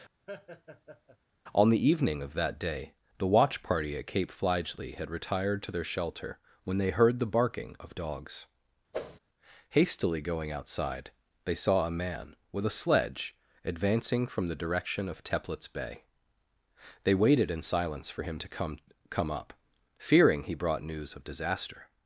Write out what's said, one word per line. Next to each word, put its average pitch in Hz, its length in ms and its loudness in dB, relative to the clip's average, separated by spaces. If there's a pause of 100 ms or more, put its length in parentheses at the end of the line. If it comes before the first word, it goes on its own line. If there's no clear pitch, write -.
(1500)
On 107 160 8
the 117 180 6
evening 120 340 2
of 73 120 -8
that 76 260 0
day 73 340 -4 (240)
the 95 100 0
watch 107 340 6
party 76 360 -2
at 69 100 -8
Cape 92 240 -2
Fligely 87 640 -2
had 80 140 -8
retired 98 540 -2
to - 80 -8
their 85 120 -4
shelter - 540 -6 (260)
when 95 140 -2
they 95 120 2
heard 117 300 4
the 120 60 0
barking 113 520 -2
of - 180 -16
dogs. 76 500 -8 (1200)
Hastily 95 500 2
going 78 300 -4
outside, 71 640 -6 (320)
they 87 100 -2
saw 95 320 2
a 85 40 -2
man, 87 440 -6 (180)
with 101 140 -4
a 107 60 2
sledge, 76 640 0 (280)
advancing 110 600 0
from 95 220 -2
the 82 80 -2
direction 87 520 -2
of 87 140 -8
Teplitz - 460 -4
Bay. 62 340 -10 (1000)
They 98 100 6
waited 107 380 4
in 80 100 -4
silence 85 480 0
for - 140 -8
him 80 160 -6
to - 80 -8
come 78 300 -6 (320)
come 80 200 -2
up, 73 240 -8 (420)
fearing 120 480 4
he 82 120 -4
brought 80 260 -2
news 78 320 -8
of - 100 -16
disaster. - 640 -6 (180)